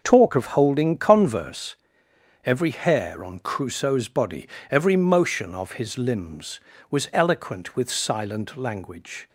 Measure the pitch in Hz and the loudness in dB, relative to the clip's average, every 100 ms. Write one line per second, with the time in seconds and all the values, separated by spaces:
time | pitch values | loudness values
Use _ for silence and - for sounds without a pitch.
0 | - 247 226 135 - - 143 143 160 165 | 6 8 8 4 0 2 4 4 0 0
1 | - 214 180 107 69 - - - _ _ | 6 6 6 0 -6 -12 -14 -16 _ _
2 | _ _ _ _ - 127 170 - 175 143 | _ _ _ _ -2 0 0 -2 0 0
3 | 87 82 92 90 - - 131 - 139 135 | 0 -10 -12 -8 -6 -4 -4 -2 0 0
4 | 110 - 113 71 - - - 139 185 190 | 0 -2 -2 -4 -14 -20 -2 0 4 2
5 | 180 180 170 - 92 92 92 - 110 - | 4 4 2 -4 -6 -8 -8 -8 -8 -4
6 | 123 110 85 76 - - _ - _ 143 | -2 -2 -6 -12 -14 -16 _ -20 _ -4
7 | - - 170 170 - 98 87 - 123 - | 0 0 2 0 -4 -10 -6 -6 -4 -4
8 | - 110 104 107 107 135 127 101 85 90 | -4 -4 -4 -6 -8 -6 -6 -8 -10 -16
9 | - - - | -16 -18 -16